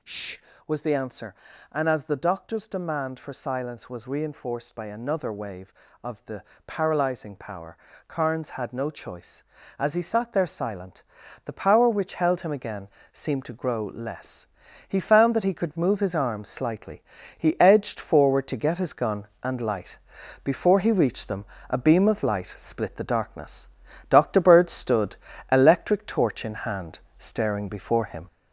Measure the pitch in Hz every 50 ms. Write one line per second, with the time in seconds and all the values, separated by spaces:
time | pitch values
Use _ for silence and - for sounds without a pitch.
0 | _ - - - - - - - _ _ - - _ - 156 147 - 160 147 139
1 | 135 127 - - 120 101 - _ - - - - - _ - 147 156 160 156 151
2 | - - 147 135 170 170 190 190 _ - 226 214 - - - 185 175 165 151 147
3 | 135 131 131 127 - - 135 - - 147 131 127 123 123 120 113 - - 131 117
4 | 107 123 135 147 156 151 143 - - 127 120 120 - - _ - 110 107 104 107
5 | 120 135 151 156 - 117 104 101 104 101 95 92 95 _ _ _ - _ _ _
6 | - 120 113 _ _ - 110 101 - _ - _ _ - - - 160 160 156 147
7 | 139 131 131 - - 104 101 _ - - 98 87 82 85 85 _ _ - - -
8 | _ _ - - 160 160 160 160 156 - - - 123 110 120 123 139 151 151 -
9 | - 117 92 87 - - - - _ _ _ - - - - - - 151 - 180
10 | 170 - - 233 240 240 - 202 180 165 - - 143 117 104 90 92 92 _ -
11 | _ _ _ - - - - - _ - - - - 196 208 233 247 240 214 202
12 | 185 - - - 180 175 180 170 - 156 147 131 - 117 107 101 98 - _ -
13 | - _ _ - - - 143 135 - - 117 - - 127 120 110 107 95 - -
14 | 117 113 90 - - - - - - _ _ _ _ - - - - _ - 190
15 | - - 214 214 226 233 226 220 190 196 180 - 180 151 - 165 170 185 208 190
16 | 202 185 175 160 139 123 110 104 104 - - - 135 120 113 107 - - 76 -
17 | _ _ - - - - - _ - 160 - - 175 190 208 214 - - - -
18 | - - - 151 143 139 135 139 135 - 139 113 143 147 170 165 190 151 - -
19 | 123 110 107 104 101 - _ _ - 127 131 120 120 107 101 95 - - - -
20 | _ _ - - - - - - - 143 131 - - 175 185 196 180 226 220 190
21 | 156 123 - - - - 104 98 101 - - - - - 127 131 131 160 160 185
22 | 196 214 208 - - 120 104 92 90 - - - - - - - 110 98 - -
23 | 104 - 123 113 107 - - 78 73 - - - - - _ _ - - - -
24 | - - 139 139 151 - - 190 165 180 170 175 180 - - - - - 127 110
25 | 104 98 - - - - - - - - 135 135 131 151 180 - - - 214 202
26 | - - - 160 123 107 - - - 110 107 104 - 120 104 95 87 80 - -
27 | - _ _ - - - - - 110 107 104 101 104 95 104 95 - - 117 117
28 | 110 - - 82 87 - _ _ _ _